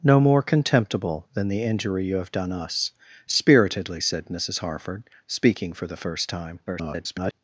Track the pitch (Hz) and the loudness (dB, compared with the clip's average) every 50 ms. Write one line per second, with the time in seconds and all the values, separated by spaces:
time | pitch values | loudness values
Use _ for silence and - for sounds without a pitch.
0 | 165 143 139 139 139 139 139 139 135 - 165 151 143 - - 123 110 _ - 98 | 6 6 6 8 8 6 4 4 4 2 2 2 2 4 2 2 2 _ -4 -4
1 | 104 87 80 78 - _ _ 104 101 101 98 104 117 113 110 104 - 104 95 95 | -2 -4 -4 -6 -8 _ _ -4 -4 -2 -2 -2 -2 -2 -2 -2 -2 -2 -2 -2
2 | 95 92 95 92 90 - - 98 92 92 92 90 82 80 - - - - _ _ | -2 -2 -2 -2 -4 -4 -6 -4 -4 -4 -4 -6 -6 -6 -6 -6 -6 -6 _ _
3 | _ - - - _ - - - - - 143 123 104 92 - 101 85 - 87 82 | _ -20 -20 -20 _ -4 -4 2 6 8 8 8 6 4 -2 -6 -6 -8 -8 -4
4 | - - - 82 78 - 90 85 - - - - - 85 78 78 - - 92 104 | -4 -4 -4 -4 -8 -8 -8 -8 -6 -6 -6 -6 -6 -6 -8 -8 -8 -10 -10 -10
5 | - _ _ _ _ - - - - 123 98 - 98 87 85 - 92 85 87 - | -12 _ _ _ _ -12 -6 2 2 2 2 2 -6 -10 -8 -8 -10 -10 -10 -8
6 | - 90 82 - - - - 90 85 82 85 - _ - 92 82 82 78 76 85 | -8 -8 -6 -6 -6 -6 -6 -8 -8 -10 -14 -12 _ -10 -8 -8 -8 -8 -8 -8
7 | - - - 92 92 98 - _ | -10 -10 -8 -4 -6 -6 -6 _